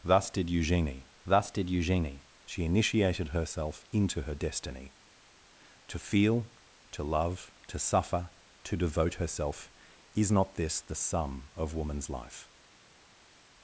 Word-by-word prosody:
Thus 95 +2 +6
did 95 -4 -1
Eugenie 80 -5 +1 0.2
thus 100 +3 +5
did 95 -4 -2
Eugenie. 85 -6 +1 0.2
She 85 - -4
initiated 95 -2 +3
herself 80 -2 -3
into 100 -4 +1
her 75 - -6
destiny. 65 -1 -5 1.0
To - - -6
feel, 110 +3 +3 0.4
to - - -6
love, 80 +5 -1 0.2
to - - -6
suffer, 90 0 +2 0.4
to - - -2
devote 85 -1 +1
herself, 75 -1 -4 0.4
is 105 -1 +3
not 95 -2 +4
this 80 -2 0
the - - -9
sum 70 -4 -1
of 80 0 -4
woman's 75 -3 -4
life? - - -10
85 Hz, 130 wpm, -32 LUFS, 75-95 Hz, 1.0 s, Thus